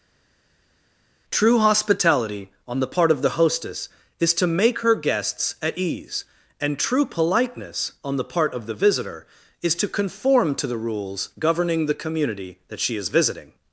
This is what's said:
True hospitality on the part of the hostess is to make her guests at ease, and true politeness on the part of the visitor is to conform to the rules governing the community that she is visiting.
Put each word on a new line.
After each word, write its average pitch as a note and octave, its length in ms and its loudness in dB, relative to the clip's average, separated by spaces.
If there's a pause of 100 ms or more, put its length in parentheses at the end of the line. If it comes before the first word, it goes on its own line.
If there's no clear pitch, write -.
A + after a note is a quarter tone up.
(1300)
True A3+ 300 4
hospitality D3 880 2 (180)
on B2 120 -2
the C3 80 2
part E3 240 2
of C#3 100 4
the C3 100 4
hostess C3 580 0 (300)
is E3 160 0
to F#3 120 0
make G3 320 2
her A3+ 160 4
guests C3+ 640 -4
at D#3+ 160 -4
ease, D#3+ 460 -4 (380)
and D3 180 -2
true C4+ 260 0
politeness E3+ 880 -2 (120)
on C#3 120 -2
the C3 80 -2
part D#3 280 0
of A#2 140 -6
the A2 80 -4
visitor G#2+ 500 0 (360)
is E3+ 140 -2
to - 120 -2
conform G3+ 680 2
to - 120 -4
the A#2+ 100 -2
rules G#2 520 -4 (100)
governing E3 480 2
the D3 80 0
community B2 720 -4
that G#2+ 120 -10
she A#2 160 -2
is G2 120 -4
visiting. F#2+ 460 0 (180)